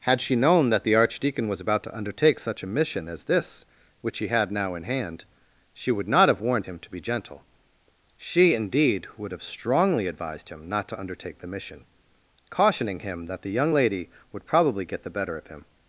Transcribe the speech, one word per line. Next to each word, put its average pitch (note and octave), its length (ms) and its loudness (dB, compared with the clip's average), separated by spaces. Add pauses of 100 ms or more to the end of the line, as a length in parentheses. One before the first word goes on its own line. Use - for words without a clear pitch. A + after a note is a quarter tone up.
Had B2+ 180 4
she - 160 0
known C#3 360 6
that G#2+ 120 2
the G#2+ 120 4
archdeacon A#2 520 2
was F#2+ 140 -4
about G#2+ 220 0
to - 140 -10
undertake A2+ 420 2
such - 240 -6
a F#2+ 40 -8
mission G2+ 400 -4
as E2+ 180 -10
this - 400 -2 (360)
which A2+ 160 -6
he G#2+ 100 -4
had G#2 240 0
now G2 220 -2
in E2+ 100 -8
hand, F#2+ 420 -6 (480)
she - 180 -4
would G2+ 160 0
not E3 200 6
have G#2 140 2
warned A2+ 260 0
him F2+ 140 -10
to - 120 -18
be F2+ 100 -8
gentle. G#2 420 -6 (720)
She, E3+ 380 4
indeed, A2 520 2 (100)
would G2+ 160 -6
have E2+ 100 -10
strongly C#3 640 2
advised D#2+ 440 -6
him D#2+ 180 -12
not G#2 200 -2
to A2 120 -8
undertake F#2 400 -8
the F2+ 80 -12
mission, F#2 380 -10 (680)
cautioning B2+ 480 2
him F2+ 260 -6
that F2+ 160 -8
the G2 100 -6
young C#3+ 240 2
lady G2+ 380 2 (220)
would G2+ 120 -10
probably C3+ 400 2
get F2+ 180 -8
the F2 120 -10
better F2+ 220 -4
of D2+ 100 -12
him. D2+ 180 -16 (240)